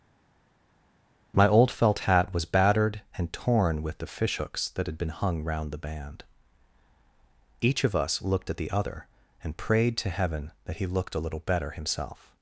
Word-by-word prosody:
My 100 +1 +8
old 115 +5 +8
felt 105 -5 +2
hat 90 0 +4
was 85 -2 0
battered 105 +4 +3 0.2
and 85 -2 -4
torn 95 -11 +1
with 80 - -6
the - - -8
fish - - -2
hooks - - -2
that - - -4
had 80 - -7
been 85 - -3
hung 85 -1 -2
round 80 -1 -4
the 75 - -8
band. 75 -2 -10 1.3
Each 125 +4 +2
of 120 -8 +2
us 75 -1 +1
looked 95 0 -2
at - - -6
the 80 -5 -4
other, 100 0 -3 0.4
and 80 +1 -7
prayed 115 +1 +2
to 100 - -1
Heaven 80 -4 -3
that - - -7
he - - -3
looked 95 0 -3
a - - 0
little 80 0 -5
better 90 +2 -2
himself. 75 -3 -5
90 Hz, 180 wpm, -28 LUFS, 80-100 Hz, 1.3 s, My